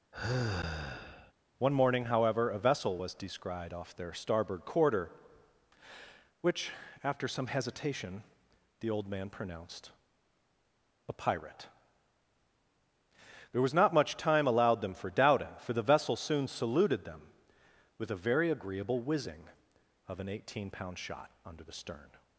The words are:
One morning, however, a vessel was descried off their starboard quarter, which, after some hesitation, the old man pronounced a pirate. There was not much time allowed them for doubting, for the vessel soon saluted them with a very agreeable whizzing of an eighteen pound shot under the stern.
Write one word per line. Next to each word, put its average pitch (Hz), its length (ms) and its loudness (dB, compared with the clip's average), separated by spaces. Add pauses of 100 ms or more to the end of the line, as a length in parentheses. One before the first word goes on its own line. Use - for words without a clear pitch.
(1600)
One 135 140 4
morning, 127 320 4
however, 113 460 4
a 104 80 -4
vessel 110 400 2
was 90 180 -6
descried 90 580 -8
off 87 220 -10
their 85 180 -8
starboard 101 520 0
quarter, 120 480 2 (1300)
which, - 320 -2 (320)
after 139 240 -4
some 131 180 -4
hesitation, 117 800 -4 (560)
the 113 100 -2
old 104 160 -2
man 98 240 -6
pronounced 87 640 -12 (1120)
a - 60 -10
pirate. - 560 -6 (1800)
There 120 80 2
was 135 120 2
not 185 220 6
much 147 220 6
time 151 320 4
allowed 117 320 6
them 95 140 -4
for 95 160 -8
doubting, 131 480 6
for - 140 -6
the 113 100 0
vessel 139 340 4
soon 139 320 -2
saluted 131 560 0
them 80 240 -14 (680)
with 110 120 -6
a 98 60 -2
very 131 340 2
agreeable 101 480 -2
whizzing 117 460 -4 (640)
of 92 100 -8
an 98 100 -6
eighteen 101 420 -8
pound 90 280 -8
shot - 320 -12 (140)
under 82 180 -16
the 80 100 -16
stern. 71 380 -14 (280)